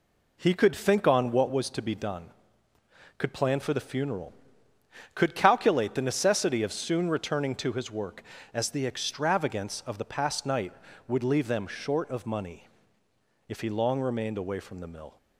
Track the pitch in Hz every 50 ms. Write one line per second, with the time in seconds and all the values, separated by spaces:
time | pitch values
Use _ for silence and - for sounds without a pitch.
0 | _ _ _ _ _ _ _ _ - 175 180 - - - - - - - 202 208
1 | - 156 131 127 123 120 117 127 131 - 131 135 123 - - - 110 113 110 107
2 | - 107 95 87 85 85 - _ _ _ _ _ _ _ _ _ _ _ _ -
3 | - - _ _ - 139 - - 139 131 135 139 - - 147 131 - - - 127
4 | 139 143 117 92 82 - - - - - - _ _ _ _ _ _ _ - -
5 | - - _ - 175 160 - - - 196 240 247 - 233 170 127 107 104 - 143
6 | 131 127 - - - 190 208 - - 175 131 113 107 101 - - - - 165 170
7 | 175 170 160 143 - - 151 147 143 135 131 - - 135 107 127 123 - 107 107
8 | 104 90 - - - - - - - - - 117 117 - - 147 131 123 - -
9 | - - - - 151 160 185 196 160 123 - 104 98 101 - - - - 110 101
10 | 113 - - - 143 147 - - - 135 135 127 98 87 - - - - - -
11 | - - 120 131 120 127 143 151 139 113 120 107 98 87 - - - - 139 156
12 | - - 131 120 104 113 110 107 98 87 82 76 - - _ _ _ _ _ _
13 | _ _ _ _ _ _ _ _ _ - 110 - - 113 104 110 113 123 131 135
14 | 131 131 120 117 110 110 107 101 92 92 98 95 - - 95 90 90 82 82 80
15 | 78 69 _ _ _ _ _